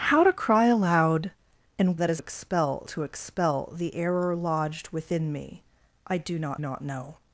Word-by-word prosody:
How 300 +3 +7
to 380 - +8
cry 230 - +4
aloud 170 -6 +4 0.5
and 180 -3 +3
that 170 -1 +2
is 160 -4 -2
expel 155 0 -3
to 160 - -6
expel 155 0 -2
the 170 -1 -4
error 175 +1 0
lodged 160 -2 -2
within 160 -1 -3
me, 140 - -11 0.4
I 185 - -1
do 170 +1 -5
not 150 -2 -5
not 145 -4 -6
know. 140 +2 -9
165 Hz, 165 wpm, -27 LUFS, 155-180 Hz, 0.5 s, to